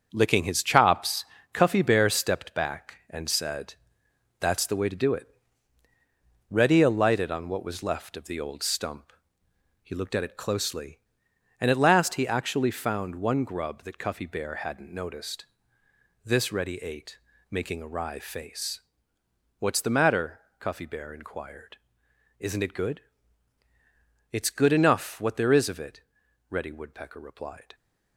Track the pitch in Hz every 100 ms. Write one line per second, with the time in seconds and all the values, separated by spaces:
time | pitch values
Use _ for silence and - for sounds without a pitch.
0 | _ 107 110 104 85 87 - 143 104 87
1 | - - - - _ - 180 202 147 110
2 | 107 - - 92 - - 76 71 - -
3 | _ 80 80 - 78 71 - - _ _
4 | _ _ _ _ 90 90 - 98 101 92
5 | 135 98 - _ _ _ _ _ _ _
6 | _ _ _ _ _ 104 123 165 147 107
7 | 110 110 85 82 85 95 87 87 98 80
8 | - - - 82 73 71 - - 82 73
9 | _ _ _ _ _ _ _ _ - 90
10 | 95 101 87 - - 104 - 85 71 -
11 | _ _ _ _ _ _ 123 131 143 185
12 | 165 - 131 120 - 143 127 - 117 104
13 | 92 87 107 135 123 90 78 73 92 -
14 | 101 - 87 82 76 76 78 71 69 90
15 | 90 76 - - - _ _ _ _ _
16 | _ _ 107 123 - 101 90 87 87 76
17 | - - _ _ _ 95 87 82 80 85
18 | 82 73 - 85 78 - - - _ _
19 | _ _ _ _ _ _ 101 - 117 123
20 | 156 104 78 - _ _ - 85 82 78
21 | 76 76 - - 69 71 - - _ _
22 | _ _ _ _ 101 101 98 - 95 151
23 | _ _ _ _ _ _ _ _ _ _
24 | _ _ _ 110 - - 143 156 160 117
25 | - - 107 - 117 143 113 87 71 -
26 | _ _ _ _ _ 90 80 78 76 -
27 | 71 85 71 - 73 69 _ - _ _
28 | _